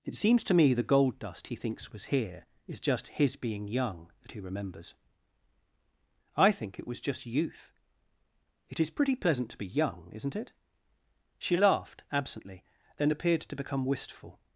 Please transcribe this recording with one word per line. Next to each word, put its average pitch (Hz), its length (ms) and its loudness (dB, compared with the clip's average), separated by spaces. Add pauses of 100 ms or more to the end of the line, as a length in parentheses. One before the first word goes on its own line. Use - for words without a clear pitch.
It 120 120 -8
seems 233 300 4
to 180 100 4
me 151 180 8
the 113 100 2
gold 139 360 4
dust - 280 -10
he 123 80 -4
thinks - 380 -6
was - 140 -10
here 98 400 -2 (220)
is 139 120 -10
just - 400 -4
his 143 160 4
being 104 320 -4
young 101 440 -4 (100)
that - 100 -18
he 107 80 -10
remembers. 95 560 -6 (1400)
I 190 140 6
think - 280 -8
it - 80 -10
was 120 140 -6
just - 240 -4
youth. 147 480 -4 (960)
It - 100 -6
is 160 100 2
pretty 285 260 0
pleasant 123 340 0
to - 80 -16
be 101 80 -6
young, 92 480 -2
isn't 135 240 -4
it?" 240 160 -6 (840)
She 175 200 0
laughed 175 460 2 (100)
absently, 110 500 -4 (340)
then 151 140 2
appeared 160 300 2
to - 160 -8
become 135 280 -4
wistful. - 560 -4 (160)